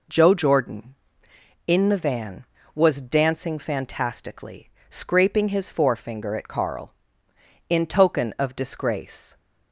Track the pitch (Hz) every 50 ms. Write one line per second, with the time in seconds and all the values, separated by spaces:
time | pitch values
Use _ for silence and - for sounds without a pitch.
0 | _ _ - 160 160 175 202 180 - 139 139 135 120 - 110 104 - 131 135 _
1 | _ _ _ _ _ _ _ - _ _ _ _ _ - 170 185 196 202 208 185
2 | 160 147 127 117 110 104 92 - - _ _ _ _ _ _ 151 160 160 139 135
3 | 131 120 - 151 156 160 165 - - 170 160 151 - - 147 135 135 - - -
4 | 131 120 - - - 101 - - - 107 95 - - _ _ _ _ _ - -
5 | - - 180 180 185 196 - 214 208 202 196 202 180 - - - 151 131 117 -
6 | - 127 113 110 104 104 107 104 - - - - 98 82 69 60 65 - _ _
7 | _ _ _ _ _ _ _ _ _ _ _ _ _ _ 175 165 165 156 - 196
8 | 190 180 - 156 123 113 - - 139 127 131 - 131 - - - - 123 110 95
9 | - - - - - - - _ _ _ _ _ _ _